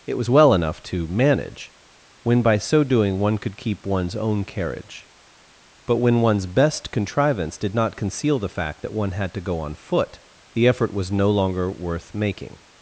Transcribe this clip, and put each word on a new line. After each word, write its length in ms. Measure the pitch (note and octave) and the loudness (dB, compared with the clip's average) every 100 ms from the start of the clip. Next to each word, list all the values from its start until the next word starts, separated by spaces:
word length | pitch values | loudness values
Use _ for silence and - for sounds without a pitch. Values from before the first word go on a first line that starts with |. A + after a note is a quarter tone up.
It 120 | - A#2 | -6 -4
was 140 | A#2 | 2
well 220 | C3+ D3 | 6 6
enough 280 | F#2+ D#2+ - | 6 2 -4
to 240 | - F#2 D#2+ | -6 -4 -2
"manage" 640 | G2 C#3 A2 G1+ - - _ _ _ _ _ | 2 2 2 -2 -14 -20 _ _ _ _ _
when 180 | A#2+ A#2+ | 2 4
by 160 | A#2 G#2+ | 4 2
so 260 | - D3+ | 2 2
doing 360 | C#3 B2 G2+ F#2+ | 4 2 2 2
one 180 | G#2 G#2+ | 0 0
could 200 | A2 G2 | -4 -6
keep 280 | A2+ G2 | -6 -4
one's 300 | G2 F#2+ F2 | -2 -2 -2
own 280 | G#2 A2 G#2 | -2 -2 -2
carriage; 640 | G2 - E2 B1 - - - - _ _ _ _ _ _ - | -4 -6 -6 -6 -12 -20 -20 -20 _ _ _ _ _ _ -2
but 120 | A#2+ | 2
when 240 | A#2+ A#2+ | 4 4
one's 240 | A2+ G#2 F#2+ | 4 2 0
best 460 | F#2+ D3+ - - | 2 2 0 -6
contrivance 680 | B2 G2+ - D3 A2+ D#2+ - | -4 -2 0 0 0 -4 -4
did 160 | G#2 | -4
not 220 | A2 A2 - | -2 -4 -4
conceal 440 | G2+ - D3 C#3 | -6 -4 -2 -2
the 100 | G2 | -4
fact 340 | - D#2 D2+ | -6 -8 -8
that 120 | - | -8
one 180 | G#2+ G2 | -4 -4
had 220 | F2+ F#2+ | -4 -6
to 60 | G2+ | -6
go 200 | F2+ E2 | -6 -4
on 160 | D2+ D#2 | -6 -10
foot, 420 | - F3 - - _ _ _ | -4 -2 -2 -8 _ _ _
the 140 | A#2 A#2+ | 2 2
effort 240 | B2 G#2+ | 2 -2
was 180 | G2 F#2 | -2 -2
no 180 | G2 G2+ | 2 2
longer 400 | G#2 F#2+ F#2 F#2 | 2 0 0 -4
worth 440 | - F2 E2 - | -4 -6 -6 -6
making. 440 | G#2 G#2 F#2 - - _ _ | -4 -4 -4 -12 -18 _ _